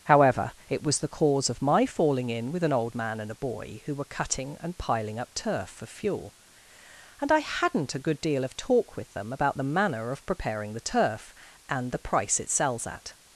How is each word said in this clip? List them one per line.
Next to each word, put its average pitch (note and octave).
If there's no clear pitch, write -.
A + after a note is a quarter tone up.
However, C3+
it -
was C#3+
the D3+
cause C#3
of A#2+
my E3
falling C3+
in A#2
with F3
an D3+
old A#2
man A2
and G#2+
a A2
boy A2
who D3
were C#3
cutting C#3+
and E3+
piling A2
up B2
turf C#3
for -
fuel, C#3
and C#4+
I D#4
hadn't C#4
a C#3
good D3+
deal C#3
of -
talk -
with -
them G#2
about -
the C3+
manner C#3
of -
preparing G#2+
the A#2
turf, D3
and B2+
the E3
price -
it -
sells C3
at. -